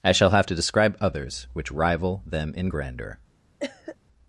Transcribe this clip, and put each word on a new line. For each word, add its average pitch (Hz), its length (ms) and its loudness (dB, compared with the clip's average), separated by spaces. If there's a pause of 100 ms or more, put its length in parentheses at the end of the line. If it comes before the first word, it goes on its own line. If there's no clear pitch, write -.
I 95 100 4
shall 95 180 6
have 101 160 4
to 92 100 -4
describe 107 460 2
others 73 500 -4
which 76 220 -8
rival 87 500 0
them 78 300 -4
in 92 160 -2
grandeur. 65 500 -6 (1120)